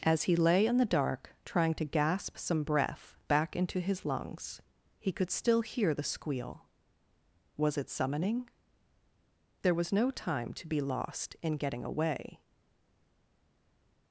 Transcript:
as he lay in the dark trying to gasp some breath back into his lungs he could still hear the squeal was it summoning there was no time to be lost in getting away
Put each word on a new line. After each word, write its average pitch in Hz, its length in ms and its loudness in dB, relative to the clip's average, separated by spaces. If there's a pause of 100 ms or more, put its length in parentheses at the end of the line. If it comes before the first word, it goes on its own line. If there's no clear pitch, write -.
as 160 200 4
he 175 120 4
lay 170 300 6
in 240 120 2
the 254 80 6
dark 135 500 0 (100)
trying 165 300 2
to 160 100 -2
gasp 156 540 -2
some 160 280 -2
breath - 540 -2 (100)
back 151 280 2
into 185 240 0
his 185 260 -2
lungs - 560 -6 (380)
he 190 120 -2
could 185 200 -2
still 233 300 2
hear 202 340 0
the 147 100 -2
squeal - 640 -6 (920)
was 151 220 2
it 135 120 -4
summoning 185 600 -2 (1120)
there 180 120 4
was 170 200 0
no 233 160 4
time 139 440 -4
to - 140 -12
be 151 140 0
lost - 600 -4
in 156 160 0
getting 127 260 -4
away 147 560 -2 (1700)